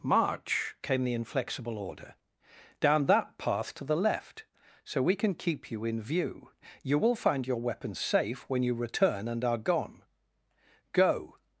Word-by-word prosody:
"March," -, -, +2 dB
came 130 Hz, -1 st, +1 dB
the 125 Hz, -1 st, 0 dB
inflexible 120 Hz, 0 st, -3 dB
order. 100 Hz, -3 st, -9 dB, 0.6 s
"Down 150 Hz, 0 st, +5 dB
that -, -, +3 dB
path -, -, -2 dB
to -, -, -9 dB
the 155 Hz, +2 st, +1 dB
left, 220 Hz, -, -1 dB, 0.4 s
so 135 Hz, -, -1 dB
we 185 Hz, +8 st, +4 dB
can 200 Hz, -1 st, 0 dB
keep 165 Hz, -2 st, -3 dB
you 110 Hz, -1 st, -5 dB
in 115 Hz, 0 st, -2 dB
view. 160 Hz, +11 st, -3 dB, 0.3 s
You 145 Hz, +2 st, +2 dB
will 235 Hz, +9 st, +4 dB
find 135 Hz, -, +1 dB
your 125 Hz, -2 st, -1 dB
weapons 120 Hz, 0 st, -4 dB
safe 115 Hz, +2 st, 0 dB
when 130 Hz, -1 st, +1 dB
you 125 Hz, 0 st, +2 dB
return 120 Hz, -, +1 dB
and 115 Hz, +1 st, -3 dB
are 120 Hz, -1 st, +2 dB
gone. 110 Hz, -, -1 dB, 0.9 s
Go!" -, -, +3 dB
125 Hz, 160 wpm, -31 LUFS, 115-155 Hz, 0.9 s, Down